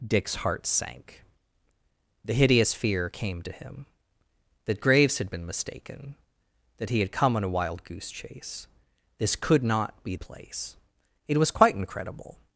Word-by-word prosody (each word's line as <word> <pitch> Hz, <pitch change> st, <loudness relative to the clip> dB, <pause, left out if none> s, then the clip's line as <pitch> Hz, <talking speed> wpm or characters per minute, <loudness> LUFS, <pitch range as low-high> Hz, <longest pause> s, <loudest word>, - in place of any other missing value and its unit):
Dick's 110 Hz, -, 0 dB
heart -, -, -3 dB
sank. -, -, -2 dB, 1.0 s
The 110 Hz, -, -3 dB
hideous 125 Hz, -3 st, +6 dB
fear 95 Hz, -6 st, -1 dB
came 90 Hz, -1 st, -7 dB
to 90 Hz, -, -9 dB
him 135 Hz, +8 st, -15 dB, 0.8 s
that 105 Hz, -2 st, -3 dB
Graves 140 Hz, +1 st, +6 dB
had 115 Hz, -8 st, -5 dB
been 85 Hz, -2 st, -9 dB
mistaken, 140 Hz, +10 st, -8 dB, 0.6 s
that 110 Hz, -, -7 dB
he 115 Hz, -3 st, +1 dB
had 95 Hz, 0 st, -1 dB
come 135 Hz, -4 st, +2 dB
on 110 Hz, -, -1 dB
a 95 Hz, -, -2 dB
wild 90 Hz, -1 st, -3 dB
goose -, -, -11 dB
chase. -, -, -11 dB, 0.5 s
This -, -, +1 dB
could 155 Hz, -5 st, +3 dB
not 110 Hz, -2 st, -1 dB
be 95 Hz, -, -5 dB
place. -, -, -11 dB, 0.5 s
It 150 Hz, -, +1 dB
was 155 Hz, 0 st, +4 dB
quite 225 Hz, +1 st, +6 dB
incredible. 95 Hz, -2 st, -9 dB
110 Hz, 155 wpm, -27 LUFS, 95-135 Hz, 1.0 s, hideous